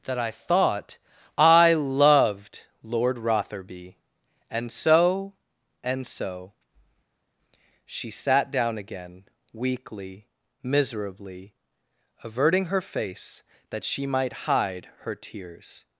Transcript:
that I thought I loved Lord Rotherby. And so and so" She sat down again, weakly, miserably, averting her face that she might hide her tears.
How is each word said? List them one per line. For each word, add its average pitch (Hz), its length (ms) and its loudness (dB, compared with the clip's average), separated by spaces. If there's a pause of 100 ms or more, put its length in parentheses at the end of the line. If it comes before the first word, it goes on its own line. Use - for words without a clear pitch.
that 127 160 -4
I 117 120 -2
thought 151 640 0 (400)
I 165 360 8
loved 139 920 4 (180)
Lord 120 340 -2
Rotherby. 95 800 -4 (540)
And 117 220 -4
so 180 640 2 (500)
and 131 220 -4
so" 92 480 -6 (1400)
She - 200 -8
sat 135 420 0
down 117 240 0
again, 95 480 -12 (300)
weakly, 110 720 -6 (360)
miserably, 101 920 -4 (680)
averting 151 440 0
her 185 160 -4
face - 600 -8 (260)
that 110 140 -6
she - 220 -2
might 131 420 -4
hide 101 400 0 (140)
her 110 120 -8
tears. - 720 -14 (140)